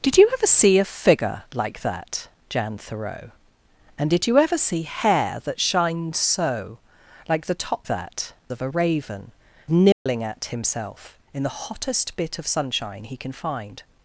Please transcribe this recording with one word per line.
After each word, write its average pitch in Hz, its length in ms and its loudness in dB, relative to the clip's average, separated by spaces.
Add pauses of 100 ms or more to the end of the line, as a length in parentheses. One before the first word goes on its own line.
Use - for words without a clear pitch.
Did 269 140 4
you 403 180 12
ever 466 120 0
see 190 320 6
a 196 60 2
figure 104 580 2 (100)
like 113 280 -4
that, - 460 -6 (220)
Jan 110 300 -4
Thoreau? 107 500 -10 (720)
And 151 100 0
did 175 160 2
you 240 140 6
ever 320 180 2
see 165 240 -2
hair 156 640 0
that 139 160 -6
shines 170 580 -2
so, 117 640 -2 (500)
like 160 160 0
the 185 80 -2
top - 340 -4
that - 460 -6 (180)
of 123 100 -8
a 131 80 -4
raven 143 680 -2 (380)
nibbling 165 520 4
at 110 240 -6
himself 110 680 -6 (160)
in 139 120 -4
the 135 120 -4
hottest - 640 -6
bit 165 200 -4
of 151 100 -8
sunshine 113 560 -4
he 120 120 -10
can - 160 -10
find? 117 520 -8 (200)